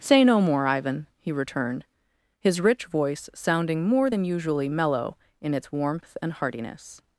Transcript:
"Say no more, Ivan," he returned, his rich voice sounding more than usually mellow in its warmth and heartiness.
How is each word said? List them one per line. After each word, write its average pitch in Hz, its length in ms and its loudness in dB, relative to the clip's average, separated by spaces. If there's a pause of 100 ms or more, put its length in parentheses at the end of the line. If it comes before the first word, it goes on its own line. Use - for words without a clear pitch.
"Say 269 200 6
no 240 180 6
more, 143 240 2
Ivan," 135 400 -2 (120)
he - 120 -8
returned, 139 540 -4 (560)
his 175 220 0
rich 226 240 0
voice 147 480 -4
sounding 165 520 -2
more 262 240 2
than 208 180 -2
usually 160 440 -2
mellow 147 500 -2 (240)
in 151 120 -4
its 135 180 -6
warmth 147 500 -6
and 165 120 -6
heartiness. - 680 -10 (180)